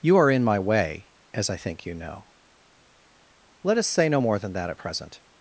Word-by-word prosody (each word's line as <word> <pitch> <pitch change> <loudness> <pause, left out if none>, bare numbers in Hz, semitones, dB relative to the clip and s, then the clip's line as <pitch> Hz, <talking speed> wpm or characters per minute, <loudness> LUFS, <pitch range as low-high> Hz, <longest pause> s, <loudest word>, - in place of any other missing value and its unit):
"You 180 +4 +6
are 145 -6 +7
in 130 -2 +4
my 105 -3 +3
way, 105 +2 -1 0.2
as - - -1
I - - -4
think 80 - -9
you 85 - -8
know. 85 -1 -14 1.3
Let 210 +4 +2
us 225 -2 +2
say 175 -7 +3
no 145 -2 +3
more 110 -6 +1
than 100 -4 -8
that 90 -2 -5
at - - -9
present. - - -8
110 Hz, 210 wpm, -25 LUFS, -, 1.3 s, are